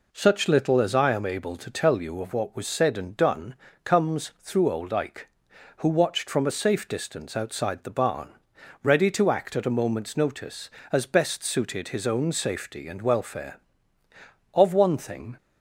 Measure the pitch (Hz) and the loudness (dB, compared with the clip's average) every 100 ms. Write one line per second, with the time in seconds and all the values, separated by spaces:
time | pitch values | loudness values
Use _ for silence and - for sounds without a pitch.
0 | _ - 202 202 - 143 - 127 104 131 | _ 2 4 4 4 2 4 2 4 2
1 | 139 107 101 92 85 90 - - 160 113 | 2 2 -2 -4 -6 -10 -10 2 2 2
2 | 82 87 92 120 107 - 98 - 165 107 | -2 -8 -4 -4 -4 -6 -8 2 2 0
3 | 92 104 160 76 92 - - _ - 175 | -10 0 0 0 -10 -16 -20 _ 2 4
4 | 160 156 - _ - 196 165 82 90 107 | 4 -4 -6 _ -4 2 2 0 -2 -4
5 | 85 - - _ _ - - - 160 160 | -4 -12 -18 _ _ -20 -20 -2 0 2
6 | 170 - - 147 139 - 208 208 - 98 | 2 0 -2 0 0 0 0 0 -2 -8
7 | - - 76 113 110 - 107 87 - 98 | -8 -12 -8 -6 -6 -4 -4 -4 -6 0
8 | 127 73 71 - _ _ - - 131 147 | 0 0 -12 -18 _ _ -20 -4 2 4
9 | 196 190 196 113 - 123 123 120 117 110 | 4 4 2 2 -2 -4 -2 0 0 -2
10 | 104 - 147 139 - - - - - 139 | -4 -2 -2 -2 -14 -14 -16 -18 -2 -2
11 | - 180 147 - - 139 110 98 87 107 | 2 0 0 -6 -4 -2 -2 -6 -6 -4
12 | 110 113 156 156 117 90 - 73 73 95 | -2 0 0 -2 -4 -4 -8 -12 -12 -4
13 | 117 120 - 80 69 - _ _ _ _ | 0 0 -2 -10 -12 -16 _ _ _ _
14 | _ - - _ _ - 190 185 196 147 | _ -20 -20 _ _ 4 6 6 4 2
15 | - - 85 123 _ _ | -4 -12 -12 -14 _ _